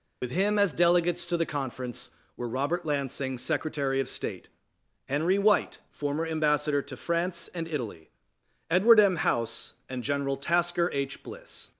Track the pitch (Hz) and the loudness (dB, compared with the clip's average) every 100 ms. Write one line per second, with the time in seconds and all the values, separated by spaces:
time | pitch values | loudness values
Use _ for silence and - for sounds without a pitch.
0 | _ _ 123 151 202 208 202 143 175 175 | _ _ -4 0 0 2 0 4 4 4
1 | 165 170 - 170 160 143 131 - 123 - | 2 0 0 0 0 -2 -4 -4 -4 -4
2 | - _ _ - 120 123 139 175 156 143 | -6 _ _ -8 -4 -2 0 -2 0 -2
3 | 135 - 135 127 - 147 151 147 139 135 | 0 -2 -2 -2 -2 -2 -2 -2 0 0
4 | 123 - 123 95 - _ _ _ _ _ | -2 -2 -4 -6 -14 _ _ _ _ _
5 | - 143 165 196 202 175 98 - _ - | -4 -2 2 4 4 4 0 -14 _ -4
6 | 147 147 160 160 151 147 156 143 - 131 | -2 -2 -2 0 2 2 2 0 -2 -8
7 | - 170 180 - - 175 165 151 113 82 | -2 0 0 0 -2 -2 -4 -4 -4 -8
8 | 80 _ _ _ _ _ _ 180 214 220 | -18 _ _ _ _ _ _ 2 6 6
9 | 196 170 180 127 117 - - _ - 131 | 6 2 0 0 0 -2 -4 _ -8 -4
10 | 120 143 139 135 - 175 170 - 175 147 | -2 0 0 -4 0 0 0 0 0 0
11 | 135 - - 98 - - - | -4 -6 -10 -10 -8 -8 -8